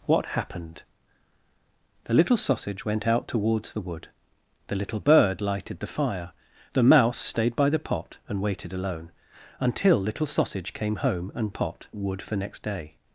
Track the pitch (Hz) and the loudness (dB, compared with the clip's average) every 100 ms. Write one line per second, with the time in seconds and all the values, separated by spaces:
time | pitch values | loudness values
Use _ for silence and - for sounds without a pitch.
0 | - 160 - - - 90 82 82 - _ | 0 0 0 -6 -4 -8 -10 -14 -20 _
1 | _ _ _ _ _ _ _ _ _ _ | _ _ _ _ _ _ _ _ _ _
2 | - 117 180 240 - 120 - 98 107 107 | 2 4 4 2 2 -2 -2 -6 -2 0
3 | 113 120 - 113 107 113 - 113 90 80 | 2 0 0 -2 0 0 -2 -8 -6 -8
4 | - _ _ _ _ _ - 98 101 107 | -10 _ _ _ _ _ -6 -4 -2 0
5 | 139 156 101 92 101 98 - 95 104 - | 6 6 6 2 -2 -2 -6 -8 -6 -2
6 | 139 95 85 _ _ _ - 135 120 147 | -2 -2 -6 _ _ _ -4 4 6 8
7 | 117 - - - 113 120 143 143 - 82 | 6 0 -4 0 0 2 2 2 -2 -4
8 | - - - 101 104 95 85 92 95 82 | -6 -20 -6 -2 0 -2 -6 -4 -4 -4
9 | 82 _ _ - - - 123 - 196 123 | -10 _ _ -20 -20 -2 -2 2 4 4
10 | 95 - 151 - - 98 87 - 107 107 | 2 -2 -2 0 -2 -4 -8 -4 -2 0
11 | 135 90 90 - 107 - 85 - - 104 | 0 0 -4 -4 -4 -2 -4 -4 -14 -4
12 | 98 95 - 101 101 - 107 98 78 _ | -4 -4 -4 -4 -4 -8 -6 -6 -8 _
13 | _ | _